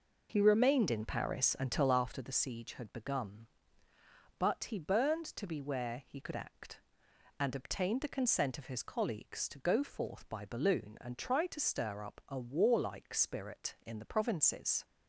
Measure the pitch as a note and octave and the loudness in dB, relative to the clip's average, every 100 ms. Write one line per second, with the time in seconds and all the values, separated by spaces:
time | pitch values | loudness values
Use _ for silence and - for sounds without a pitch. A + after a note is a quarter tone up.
0 | _ _ _ G#3 G#3 G#3+ B3+ C#4+ F3+ A2 | _ _ _ 6 8 8 6 6 4 2
1 | - - A2 G#2+ C3 - C3 - C3+ B2+ | 0 0 0 0 -2 0 -2 2 4 4
2 | B2 - C3 - - A#2 A#2 - A2+ - | 2 -4 -4 -2 -2 -4 -8 -10 -8 -8
3 | - C#3 G#2 G#2 A2+ _ _ _ _ _ | -4 -4 -4 -10 -20 _ _ _ _ _
4 | - - - _ F#3+ - - G3+ D3+ G3+ | -20 -20 -20 _ 0 0 -4 -6 2 2
5 | C#4 D#4+ D#4+ - F3 D#3 C#3 C3 A#2+ B2 | 4 0 -4 -8 -6 -4 -2 -2 -2 -4
6 | - C#3 - - - _ - - _ _ | -8 -12 -6 -6 -8 _ -16 -16 _ _
7 | _ _ - _ C#3 B2+ - - F#3 B3+ | _ _ -20 _ -2 -2 -4 0 0 0
8 | D4 - B3+ - C#3 B2 - B2+ - - | -2 0 0 2 0 0 -6 -6 -4 -2
9 | F#3 G#2+ - - - C#3 E3+ A3+ C#4+ - | 0 -2 -8 -8 -8 -2 2 2 0 -4
10 | A#2 A2+ - G#2 G#2 A#2+ F3 D3 A2 G#2+ | -6 -6 -8 -8 -6 0 2 2 -2 -12
11 | A#2+ B2 - C4+ F4+ - - - A2+ G2+ | -10 -8 -2 0 0 -4 -4 -2 -4 -4
12 | G#2 - - C3+ A#2+ C#3+ A3+ A3 A2 G2 | -8 -12 -8 -8 -4 2 4 4 2 -4
13 | _ - - A2 G2+ - - - - A2 | _ -4 -2 -4 -6 -8 -10 -10 -10 -8
14 | - G#3+ A3 E3+ - - G#3 - - _ | -2 -2 0 2 0 0 -4 -4 -6 _